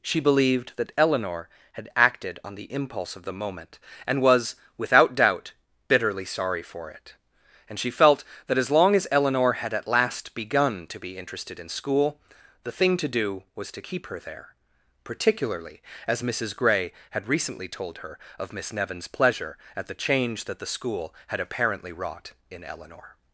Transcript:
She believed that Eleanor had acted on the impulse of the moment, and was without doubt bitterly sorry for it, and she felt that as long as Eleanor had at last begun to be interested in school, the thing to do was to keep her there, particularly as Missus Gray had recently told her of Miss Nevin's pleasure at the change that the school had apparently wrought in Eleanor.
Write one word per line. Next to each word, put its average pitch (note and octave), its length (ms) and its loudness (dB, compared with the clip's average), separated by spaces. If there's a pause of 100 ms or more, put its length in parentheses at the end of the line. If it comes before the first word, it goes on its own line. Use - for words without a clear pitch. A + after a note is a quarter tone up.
She - 180 -2
believed C3 580 4
that A#2 200 -2
Eleanor A2 500 2 (260)
had A2 220 -12
acted A#2 480 2
on G2+ 120 -12
the G#2 180 -12
impulse A#2+ 420 -6
of F2+ 80 -16
the F#2 100 -6
moment, F#2+ 440 -8 (300)
and C3+ 140 0
was B2+ 340 6 (220)
without B2+ 380 6
doubt A2 380 2 (340)
bitterly G#2 380 2
sorry F#2 380 -2
for E2 260 -12
it, - 260 -20 (540)
and G#2+ 100 -8
she B2 120 -2
felt D3 320 6 (240)
that B2+ 100 2
as B2+ 140 0
long F3 240 6
as F#3+ 160 2
Eleanor C3 420 4
had A2+ 200 -4
at G#2+ 140 -4
last A#2+ 460 0
begun A#2 540 0
to - 120 -12
be F#2 180 -10
interested F#2 420 -10
in E2 100 -14
school, C#3+ 500 0 (440)
the A#2+ 80 -6
thing F#3 260 2
to D#3+ 100 -2
do G#2 360 -2 (120)
was G2+ 160 -8
to G2+ 100 -12
keep - 280 -10
her F2+ 120 -10
there, - 360 -14 (480)
particularly G#2 760 -2 (260)
as A#2 160 0
Missus A#2 300 -4
Gray G2+ 400 2 (180)
had G2+ 160 -6
recently A2+ 400 -2
told F2 320 -8
her D#2 180 -12 (200)
of F#2+ 160 -8
Miss G2 180 -8
Nevin's F#2+ 360 -4
pleasure A2+ 500 0 (180)
at G2 120 -8
the G2 120 -12
change B2 460 -2
that G2+ 140 -8
the - 60 -10
school F#2 480 -4 (140)
had F#2+ 140 -4
apparently G2 500 -4
wrought E2+ 420 -10 (160)
in F2 140 -14
Eleanor. D#2+ 520 -16 (180)